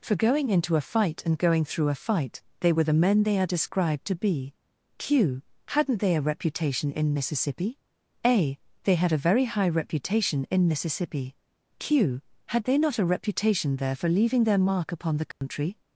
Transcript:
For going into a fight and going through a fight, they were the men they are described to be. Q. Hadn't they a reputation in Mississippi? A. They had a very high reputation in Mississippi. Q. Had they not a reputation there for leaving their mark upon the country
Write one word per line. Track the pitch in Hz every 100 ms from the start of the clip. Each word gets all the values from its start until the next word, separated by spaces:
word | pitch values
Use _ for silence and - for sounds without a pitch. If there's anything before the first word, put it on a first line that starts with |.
For | -
going | 185 220 294 269
into | 185 165 160
a |
fight | - 226 190 - 165
and | 160
going | 175 165
through | 151 - 147
a |
fight, | 143 - 196 131 - _ _
they | 175
were | 160
the | 156 156
men | 180 208
they | 214 202
are |
described | 185 175 - 190 170 147
to | -
be. | 180 208 151 131 _ _ _ _ _
Q. | - 285 170 127 - - -
Hadn't | 294 294 220
they | 196
a | 160
reputation | 143 151 160 - 156 131 147
in | 139 151
Mississippi? | 143 131 139 - - 190 269 _ _ _ _
A. | 247 240 143 139 _ _
They | -
had | 175 175
a | 151 160
very | 220
high | 247 214 185
reputation | 160 - 151 - 220 - 139 131
in | 185 175
Mississippi. | 156 160 - 180 143 131 _ _ _ _ _
Q. | - 294 165 127 _ - -
Had | 233
they | 220 277
not | 302 233
a |
reputation | 175 180 - - 214 202 143
there | 131 135
for | 135 170
leaving | 180 226 254
their | 226 196
mark | 190 190 165
upon | 170 165 151
the | 156
country | - 135 - 151 214 _